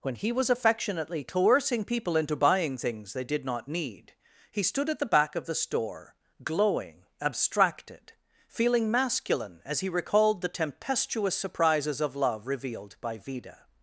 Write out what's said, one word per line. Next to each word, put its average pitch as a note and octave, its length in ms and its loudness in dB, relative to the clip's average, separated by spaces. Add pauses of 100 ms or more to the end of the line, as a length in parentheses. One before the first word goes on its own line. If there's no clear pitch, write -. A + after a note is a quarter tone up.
When B2+ 140 -4
he G3+ 160 -2
was A#3+ 180 0
affectionately F3 720 0
coercing A3 640 2
people A3+ 320 0
into D#3 180 2
buying D3 420 2
things A2 360 -6
they C3 100 -4
did C3+ 220 -2
not B2 240 -4
need, C#3 460 -8 (380)
he G3+ 120 -2
stood C4 260 0
at D4+ 100 -4
the C4 80 -2
back D3+ 280 4
of D3 120 -4
the D#3+ 80 -2
store, G#2 600 -4 (280)
glowing, C#3+ 600 0 (160)
abstracted, - 920 -2 (340)
feeling A#3 440 2
masculine D3+ 760 -2
as D3 160 -4
he F#3+ 80 -2
recalled G#3 520 2
the F3 80 -4
tempestuous G3 880 -2
surprises D3+ 640 0
of C#3 140 -2
love A#2+ 320 0
revealed A#2+ 540 -6
by A#2 180 -6
Vida. G2+ 460 -10 (180)